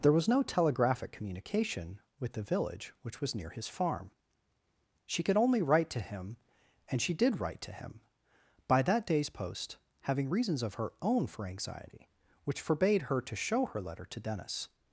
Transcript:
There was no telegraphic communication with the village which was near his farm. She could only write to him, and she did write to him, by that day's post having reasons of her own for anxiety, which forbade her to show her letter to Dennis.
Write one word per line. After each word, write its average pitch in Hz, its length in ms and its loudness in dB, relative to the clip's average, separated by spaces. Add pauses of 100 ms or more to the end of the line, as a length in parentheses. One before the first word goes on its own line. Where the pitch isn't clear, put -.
There 147 100 8
was 160 160 4
no 247 140 4
telegraphic 135 720 2
communication 98 880 -4 (180)
with 123 140 -4
the 110 80 -4
village - 500 -4 (120)
which - 180 -8
was 139 140 -4
near 85 160 -6
his - 160 -8
farm. 104 420 -4 (960)
She - 160 -4
could 196 160 2
only 240 240 4
write 160 300 4
to - 80 -4
him, 98 380 -8 (520)
and - 120 0
she - 120 -2
did 220 260 2
write 85 220 -4
to - 100 -10
him, - 300 -12 (680)
by 131 140 6
that 208 240 2
day's 151 240 2
post - 480 -8 (240)
having 135 300 0
reasons 175 340 0
of 104 120 -4
her 110 260 -4
own 208 260 2
for - 180 -6
anxiety, - 640 -10 (380)
which - 160 -2
forbade 180 420 4
her 131 180 0
to - 140 -8
show 240 320 0
her - 140 -4
letter 87 240 -8
to - 140 -10
Dennis. - 500 -6 (240)